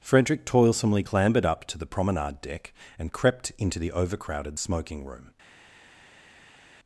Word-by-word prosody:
Frederick 135 Hz, +3 st, +3 dB
toilsomely 115 Hz, -4 st, +4 dB
clambered 110 Hz, +2 st, +2 dB
up 80 Hz, -1 st, 0 dB
to -, -, -7 dB
the -, -, -10 dB
promenade 75 Hz, -7 st, -3 dB
deck -, -, -11 dB, 0.3 s
and 80 Hz, +2 st, -8 dB
crept 125 Hz, -1 st, +1 dB
into 90 Hz, -5 st, -3 dB
the 85 Hz, -, -4 dB
overcrowded 80 Hz, -5 st, -5 dB
smoking 80 Hz, -3 st, -5 dB
room. 70 Hz, -2 st, -17 dB
95 Hz, 130 wpm, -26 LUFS, 80-115 Hz, 0.3 s, toilsomely